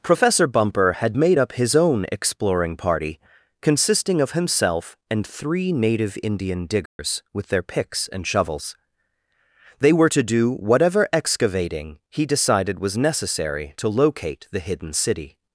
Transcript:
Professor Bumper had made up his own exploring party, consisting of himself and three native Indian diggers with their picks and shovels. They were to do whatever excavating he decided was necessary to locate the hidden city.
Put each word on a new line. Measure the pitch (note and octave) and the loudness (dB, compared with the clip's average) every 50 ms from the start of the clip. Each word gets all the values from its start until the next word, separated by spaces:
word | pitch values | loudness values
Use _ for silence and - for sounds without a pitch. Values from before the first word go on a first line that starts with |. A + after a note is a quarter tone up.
| - | 4
Professor | - F3 - B3 A#3+ - - F3+ | 2 2 4 4 2 4 2 2
Bumper | C#3 A2+ A#2 G#2+ G#2 - G2+ F#2+ F#2 | 2 4 2 2 2 2 2 2 2
had | F2 - A#2 A2+ G#2+ | 2 0 -4 -2 0
made | C3 D3+ F3 F#3 | 2 2 4 4
up | C#3+ B2+ - - | 4 2 0 0
his | B2+ B2 A2+ - | -2 0 2 4
own | D3+ E3+ F3 C3+ G#2 F#2 - | 4 4 4 2 0 -2 -4
exploring | - G2 - - - _ A2 G2 F#2 F2+ F2 E2 E2 | -6 -4 -4 -6 -4 _ -2 0 2 2 0 -2 -4
party, | - - F2+ E2+ D#2 D#2 D#2 D#2 _ _ _ _ _ _ _ _ _ | -4 -2 0 0 0 -2 -6 -10 _ _ _ _ _ _ _ _ _
consisting | - D#3 D3+ C#3 - - G#3+ - - - F#3 D#3+ | 0 2 2 2 2 0 0 0 0 0 0 0
of | C#3 - | 0 0
himself | - E3 F3 D#3+ - - G#2+ F2+ E2+ E2+ - - - _ _ _ | 0 -4 -2 0 0 0 0 0 0 -2 -6 -8 -20 _ _ _
and | A2+ G#2+ G2 | -2 -2 -2
three | - - - - D3 E3+ F#3 F#3 F#3 | -4 -10 -10 -6 -4 -4 -2 -2 -2
native | F3 B2+ A2 A2 A2+ G#2+ A2+ G2+ F#2+ - | 0 0 2 2 2 0 -2 -4 -4 -6
Indian | - A2 G#2 F#2 F#2+ F#2 F2+ F2+ F2 | -4 -4 -4 -2 -4 -4 -4 -4 -4
diggers | E2 G#2+ G#2 F2+ - _ - - - - - _ _ | -2 -2 -4 -4 -4 _ -10 -8 -6 -6 -8 _ _
with | - G2+ G2 | -10 -10 -4
their | - G2+ F#2 F2 | -2 -2 -2 -2
picks | - - D3 - _ - - - - | -2 -6 -6 -6 _ -6 -8 -8 -6
and | - F#2+ F2 | -8 -8 -6
shovels. | - - G#2 F2+ D#2+ D#2 C#2+ - - - _ _ _ _ _ _ _ _ _ _ _ _ _ _ _ _ _ _ - _ _ | -2 0 0 0 0 -4 -8 -8 -12 -14 _ _ _ _ _ _ _ _ _ _ _ _ _ _ _ _ _ _ -20 _ _
They | C3+ D3 E3+ | 4 4 6
were | E3 D#3+ D#3 | 6 6 6
to | - D3 | 4 2
do | B2 G#2 A#2 A#2 A#2 A#2+ C3 | 2 2 2 2 2 2 0
whatever | - F#2+ G#2 A#2 C#3 E3 F3+ F3 G#3 G3+ - - | -4 2 4 4 6 6 4 4 2 2 2 0
excavating | D#3+ - - - - B2+ G#2 F2+ F#2+ F2 E2 D#2+ D#2 D2+ D#2 D2+ _ _ _ | -2 0 -2 -2 0 0 0 0 -2 -4 -2 -6 -8 -10 -12 -16 _ _ _
he | - D3 D#3 | -4 -4 -2
decided | C#3 D3+ C#3 - - A2+ G2 F#2+ G2 F#2+ | 0 0 0 2 2 2 2 2 0 -2
was | F2 F#2+ G2+ F#2+ | -2 -4 -2 0
necessary | A2+ C3+ D#3 - - - - - - D#2+ D2+ C#2+ D2 D2+ D2 - | 0 0 0 0 -2 -6 -6 -6 -4 -4 -4 -4 -6 -8 -10 -10
to | - - | -4 -4
locate | A2 G#2 A#2+ C#3+ D#3 D3 - G2 D#2+ C#2 _ - _ | -2 2 2 2 2 2 -2 -8 -8 -8 _ -14 _
the | - F#2+ | -8 -8
hidden | E2 G2 F2+ D2+ E2 D#2 | -6 -6 -6 -6 -6 -8
city. | D#2+ - - A#2+ G#2 E2 D2+ C2+ _ _ _ _ | -6 -4 -2 -2 -4 -4 -6 -14 _ _ _ _